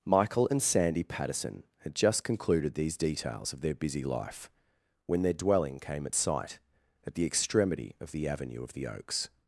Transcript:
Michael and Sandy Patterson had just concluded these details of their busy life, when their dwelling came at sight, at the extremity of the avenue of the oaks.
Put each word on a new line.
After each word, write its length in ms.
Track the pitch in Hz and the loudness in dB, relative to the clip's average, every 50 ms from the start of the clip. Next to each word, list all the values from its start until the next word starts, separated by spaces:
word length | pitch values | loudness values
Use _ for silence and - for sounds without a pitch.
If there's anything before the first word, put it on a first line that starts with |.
| _ | _
Michael 420 | - 95 95 104 110 - 117 123 - | 6 6 6 6 4 4 2 2 4
and 140 | 139 139 - | 2 2 2
Sandy 400 | - - 98 87 85 80 85 85 | 4 4 4 4 4 2 0 -2
Patterson 600 | _ - - 71 65 69 - - 62 50 50 - _ _ _ | _ -4 -4 -4 -2 -4 -4 -6 -8 -8 -10 -16 _ _ _
had 120 | - 78 71 | -12 -8 0
just 300 | - - 104 110 - - | 4 4 4 4 2 -2
concluded 500 | - 117 101 - - 87 82 73 76 - | -2 -4 -2 2 2 2 4 2 0 0
these 240 | - 78 80 80 | 0 -2 -2 0
details 560 | - 82 78 76 - - 67 57 52 52 - - | 0 0 0 0 -2 -4 -6 -6 -6 -6 -8 -6
of 80 | 67 | -4
their 140 | 71 78 73 | -4 -4 -2
busy 280 | - 78 76 67 71 65 | -2 -2 -2 -2 -2 -2
life, 460 | 67 64 58 50 50 - - - - _ _ _ _ _ _ _ _ _ _ _ | -2 -2 -2 -4 -6 -10 -14 -18 -18 _ _ _ _ _ _ _ _ _ _ _
when 160 | - 85 90 | 0 2 2
their 100 | 90 90 | 4 2
dwelling 480 | 85 80 90 98 101 92 78 69 67 67 | 2 2 4 4 4 4 4 0 -6 -10
came 280 | - - 73 73 71 | -8 -6 -6 -4 -4
at 80 | - - | -2 -2
sight, 480 | - - 90 78 64 - - - - _ _ _ _ _ _ _ _ _ | 0 0 2 0 -2 -2 -6 -12 -18 _ _ _ _ _ _ _ _ _
at 100 | - - | -8 -2
the 100 | 85 85 | -2 -2
extremity 720 | 76 - - - - - 110 101 95 80 67 57 50 - _ | 0 0 -2 -2 2 4 4 4 4 0 -2 -6 -10 -10 _
of 140 | - 73 - | -14 -8 -6
the 160 | 78 76 73 | -4 -2 -2
avenue 340 | 73 69 69 62 58 58 62 | -2 -4 -6 -8 -8 -8 -10
of 100 | 62 - | -8 -8
the 140 | 69 64 | -8 -6
oaks. 420 | 58 52 50 - - - - - - _ _ _ | -6 -8 -10 -8 -6 -4 -4 -4 -6 _ _ _